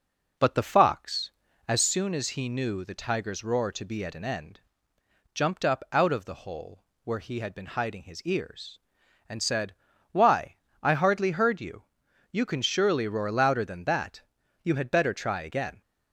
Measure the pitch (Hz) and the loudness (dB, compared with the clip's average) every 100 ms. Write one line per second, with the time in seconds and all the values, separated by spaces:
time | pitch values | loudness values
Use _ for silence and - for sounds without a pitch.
0 | _ _ _ _ 131 - - 202 135 - | _ _ _ _ 2 2 4 6 6 4
1 | - - - _ _ _ - 120 - 185 | -8 -8 -8 _ _ _ -2 0 2 0
2 | 196 165 123 - 123 123 127 98 92 95 | -2 -2 -4 -4 -4 -2 -2 -2 -6 -10
3 | - 113 104 95 107 123 107 - 98 110 | -2 -2 -2 -6 -2 0 0 -4 -8 -6
4 | 90 80 107 104 76 - _ _ _ _ | -6 -6 -6 -6 -10 -20 _ _ _ _
5 | _ _ _ - 156 185 156 131 - 139 | _ _ _ -2 -2 0 0 0 0 2
6 | 175 123 95 90 - 80 92 98 _ _ | 4 2 -4 -12 -10 -10 -12 -18 _ _
7 | - 110 - 120 107 98 95 - 117 98 | -6 -6 -4 -6 -6 -8 -6 -4 -4 -6
8 | 82 82 165 185 92 - - - _ _ | -14 -10 -4 -2 -4 -14 -18 -18 _ _
9 | _ _ _ 113 - 113 101 - _ _ | _ _ _ -6 -2 -2 -4 -10 _ _
10 | _ 175 226 110 - _ _ _ 135 151 | _ 4 6 6 -2 _ _ _ 0 4
11 | 185 202 190 165 233 196 98 - _ _ | 4 2 0 2 0 0 -8 -12 _ _
12 | _ _ _ 190 240 143 113 - 202 151 | _ _ _ -2 -2 0 0 2 2 2
13 | 110 107 104 113 135 123 101 90 90 160 | 0 -2 0 4 4 4 -2 -4 -2 -2
14 | - - _ _ _ _ 170 143 127 170 | -4 -14 _ _ _ _ -2 -2 2 2
15 | 151 101 117 95 80 135 110 - _ _ | 2 -2 -4 -4 -4 -6 -6 -10 _ _
16 | _ | _